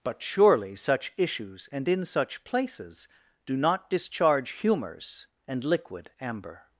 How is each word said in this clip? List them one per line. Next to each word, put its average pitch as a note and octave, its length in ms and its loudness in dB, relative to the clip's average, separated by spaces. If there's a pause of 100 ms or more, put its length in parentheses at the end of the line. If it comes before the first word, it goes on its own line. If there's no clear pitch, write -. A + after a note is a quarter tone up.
But A#2+ 180 -6
surely B2+ 540 4
such - 420 0
issues, G#2 540 -4
and C#3 180 -4
in F#3 160 0
such - 400 -2
places, B3 640 -4 (360)
do C3+ 120 -2
not E3 340 0
discharge D#3 600 2
humours, A#2+ 760 -2 (220)
and C3 160 -4
liquid C#3 460 -2 (100)
amber. G2+ 460 -10 (140)